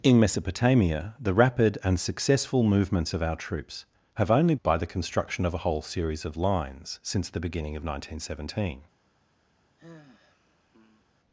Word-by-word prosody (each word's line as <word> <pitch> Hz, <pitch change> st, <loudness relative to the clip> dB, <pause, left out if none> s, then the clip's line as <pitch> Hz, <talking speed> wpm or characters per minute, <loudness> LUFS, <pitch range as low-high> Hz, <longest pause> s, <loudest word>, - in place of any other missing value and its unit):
In 130 Hz, -5 st, +8 dB
Mesopotamia 100 Hz, -3 st, +2 dB
the 100 Hz, -8 st, -1 dB
rapid 115 Hz, -2 st, +5 dB
and 95 Hz, -2 st, +1 dB
successful 135 Hz, +6 st, +1 dB
movements 100 Hz, -5 st, +2 dB
of 95 Hz, -, -3 dB
our 80 Hz, 0 st, -1 dB
troops -, -, -9 dB, 0.3 s
have -, -, +1 dB
only 160 Hz, +2 st, +5 dB
by 80 Hz, -1 st, +4 dB
the 80 Hz, -, -4 dB
construction -, -, -3 dB
of 85 Hz, -, -1 dB
a 90 Hz, -2 st, -6 dB
whole 80 Hz, -4 st, -1 dB
series 80 Hz, 0 st, -5 dB
of 75 Hz, -, -7 dB
lines 85 Hz, -7 st, -3 dB
since -, -, -3 dB
the -, -, -6 dB
beginning 80 Hz, -3 st, -6 dB
of 75 Hz, -, -11 dB
nineteen 70 Hz, -3 st, -8 dB
seventeen. 75 Hz, -1 st, -6 dB
90 Hz, 145 wpm, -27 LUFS, 80-110 Hz, 0.3 s, In